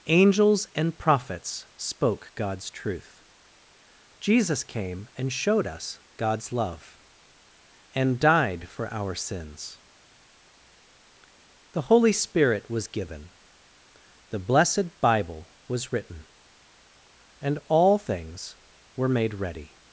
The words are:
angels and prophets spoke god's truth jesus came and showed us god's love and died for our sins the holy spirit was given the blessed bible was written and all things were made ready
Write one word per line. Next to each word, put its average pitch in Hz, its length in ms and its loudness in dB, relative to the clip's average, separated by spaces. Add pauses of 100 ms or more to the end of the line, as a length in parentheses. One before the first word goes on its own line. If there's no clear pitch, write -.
angels 196 640 4
and 160 240 -2
prophets - 680 -2 (100)
spoke - 560 -2
god's 98 380 -6
truth - 520 -10 (960)
jesus 196 440 2
came 95 520 -8
and 131 160 -4
showed 208 360 0
us - 320 -12 (180)
god's 110 340 -4
love 98 460 -6 (960)
and 131 260 0
died 139 480 2
for 113 240 -8
our 104 220 -4
sins 80 640 -10 (1900)
the 143 140 -4
holy 226 240 6
spirit 131 560 2
was 117 200 -4
given 80 420 -8 (1040)
the 107 80 -4
blessed 156 600 0
bible 92 480 0 (180)
was 123 260 -4
written 87 320 -8 (1120)
and 143 280 -2
all 185 320 4
things 85 580 -8 (400)
were 131 140 0
made 113 240 0
ready 85 420 -8 (180)